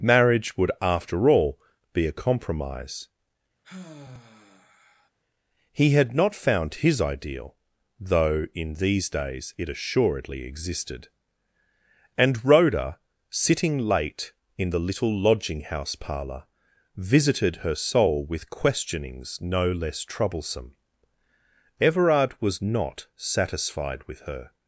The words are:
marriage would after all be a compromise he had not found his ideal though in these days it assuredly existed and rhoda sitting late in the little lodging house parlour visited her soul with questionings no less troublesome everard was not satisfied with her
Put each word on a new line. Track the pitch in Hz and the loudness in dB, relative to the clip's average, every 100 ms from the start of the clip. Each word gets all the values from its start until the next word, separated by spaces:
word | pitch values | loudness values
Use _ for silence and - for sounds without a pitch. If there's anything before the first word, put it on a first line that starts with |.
marriage | 113 123 123 117 - - | 6 6 6 4 0 0
would | 92 - | 0 2
after | 92 87 - 85 127 | 2 2 0 2 6
all | 131 73 - _ _ _ | 6 4 -2 _ _ _
be | - 80 | -2 -2
a | |
compromise | - - 127 - 78 69 64 62 - - _ _ _ _ _ - 185 170 147 135 120 117 110 101 95 92 _ _ _ _ _ _ _ _ _ _ | -2 -2 -2 -2 -6 -6 -8 -10 -14 -16 _ _ _ _ _ -20 -18 -18 -18 -18 -20 -20 -20 -20 _ _ _ _ _ _ _ _ _ _ _ _
he | - 147 | 2 4
had | 143 123 | 6 4
not | 131 202 | 2 0
found | - - 101 78 | 0 0 2 0
his | - 165 135 | 0 0 2
ideal | 73 69 76 65 64 _ _ _ _ _ | -2 -4 -8 -10 -12 _ _ _ _ _
though | 95 85 78 78 80 | 0 2 2 0 -4
in | 87 80 | -6 -8
these | 78 95 101 - | -2 0 0 -2
days | 78 69 65 - - | -6 -6 -8 -12 -10
it | 80 | -8
assuredly | 69 - 131 110 69 - 67 | -8 -4 0 0 0 -8 -12
existed | 64 69 85 85 - 64 - _ _ _ _ _ _ _ _ _ _ - | -10 -10 -8 -8 -8 -12 -16 _ _ _ _ _ _ _ _ _ _ 2
and | 127 120 | 2 2
rhoda | 127 151 170 82 65 - _ _ _ | 6 8 8 2 -4 -10 _ _ _
sitting | - - 165 165 143 | -2 2 2 2 -2
late | 110 92 76 - - _ _ - | 0 0 0 -8 -14 _ _ -4
in | 92 | -2
the | 85 | 0
little | 87 95 117 | -2 0 0
lodging | 104 101 107 - 78 | 2 4 2 0 -8
house | - 78 69 | -6 -6 -6
parlour | - - 71 69 65 - _ _ _ _ - | -8 -6 -6 -6 -12 -16 _ _ _ _ -10
visited | 92 143 143 127 95 80 | 2 4 4 2 -2 -2
her | 85 | -4
soul | 76 - 127 98 73 | -2 0 4 4 2
with | 73 82 - | -4 -8 -8
questionings | - 143 - - 80 69 64 62 - | -2 -2 -2 -6 -6 -8 -12 -12 -10
no | 87 90 90 | -4 0 0
less | 90 78 - | -2 -6 -8
troublesome | - - 104 85 - - 62 _ _ _ _ _ _ _ _ _ _ _ | -10 -4 -4 -4 -8 -10 -12 _ _ _ _ _ _ _ _ _ _ _
everard | 131 175 175 147 135 - | 2 4 4 4 2 0
was | 107 92 | -2 0
not | 98 113 71 - - | -2 -2 -4 -8 -20
satisfied | _ - - 92 78 - - 71 65 | _ -2 -2 -2 -2 -4 -4 -6 -8
with | - 76 | -12 -14
her | - 67 62 _ | -10 -12 -12 _